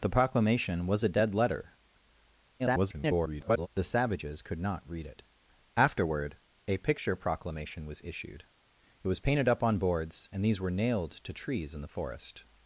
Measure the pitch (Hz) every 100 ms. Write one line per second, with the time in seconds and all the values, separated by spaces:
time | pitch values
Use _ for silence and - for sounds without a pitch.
0 | 104 127 131 123 107 120 - 85 90 104
1 | 110 85 110 98 120 78 - _ _ _
2 | _ _ _ _ _ _ 123 127 98 71
3 | 151 87 80 76 - 78 85 - 92 120
4 | 123 92 73 78 - 82 98 85 69 85
5 | 71 - _ _ _ _ _ - 139 -
6 | 85 76 73 - _ _ - 98 - 151
7 | - 90 87 80 87 78 76 - 76 76
8 | 85 - - - - _ _ _ _ _
9 | 95 92 139 143 123 117 113 104 92 85
10 | 80 - - 98 107 98 95 90 117 113
11 | 80 - - - - 120 76 78 73 -
12 | 71 - - - - _